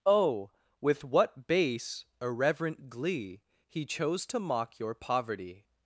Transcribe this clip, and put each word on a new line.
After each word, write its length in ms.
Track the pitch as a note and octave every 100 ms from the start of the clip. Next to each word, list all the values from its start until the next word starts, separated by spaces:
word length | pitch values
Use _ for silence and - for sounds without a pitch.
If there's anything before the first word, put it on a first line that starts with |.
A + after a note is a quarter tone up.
Oh, 460 | G3 G#3 F3 A2 G2 _ _ _
with 240 | C#3+ D3
what 440 | C3+ D3 A3+ - -
base 580 | F3 D#3 A#2 - - - _
irreverent 680 | B2 A#2 C#3 D#3+ D#3+ - C3+
glee 520 | A#2 E3 E3 F#2+ F#2 _ _ _
He 180 | E3
chose 400 | C#3+ - D#3 F3+ -
to 120 | B3
mock 400 | F#3 A#2+ A2+ _
your 140 | A2
poverty 720 | A#2 - B2+ A2+ G2+ F2+ F#2 _ _